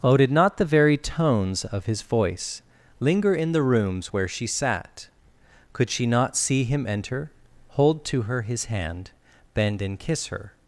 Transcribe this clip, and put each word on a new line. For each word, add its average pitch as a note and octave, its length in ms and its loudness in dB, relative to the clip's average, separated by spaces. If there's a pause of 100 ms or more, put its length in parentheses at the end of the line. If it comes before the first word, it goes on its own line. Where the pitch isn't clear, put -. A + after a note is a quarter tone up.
Oh, C3 140 6
did C3+ 140 6
not E3+ 260 4
the - 80 2
very D3+ 320 4
tones A2 680 0
of G2 200 -6
his G#2+ 160 -4
voice F#2+ 600 -2 (380)
linger F#3+ 360 2
in D#3+ 160 -2
the D#3+ 100 2
rooms G#2 460 2
where F#2+ 220 -2
she A2+ 200 -8
sat? - 600 -4 (680)
Could A#2+ 160 0
she - 160 -4
not A#2+ 320 0
see C3+ 260 0
him B2+ 240 -2
enter, A2+ 440 -6 (380)
hold D3+ 360 2
to C3 180 -2
her A#2 200 -4
his A2+ 220 -6
hand, F2+ 460 -6 (440)
bend G#2 260 0
and G2 180 -4
kiss - 280 -4
her? G2 260 -10 (140)